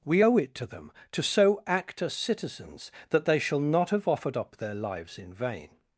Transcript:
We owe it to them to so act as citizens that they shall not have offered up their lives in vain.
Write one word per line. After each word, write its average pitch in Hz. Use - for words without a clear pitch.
We 175
owe 233
it 147
to 113
them -
to -
so 202
act -
as 175
citizens -
that 156
they 156
shall 143
not 160
have 208
offered 143
up -
their 107
lives 95
in 92
vain. 101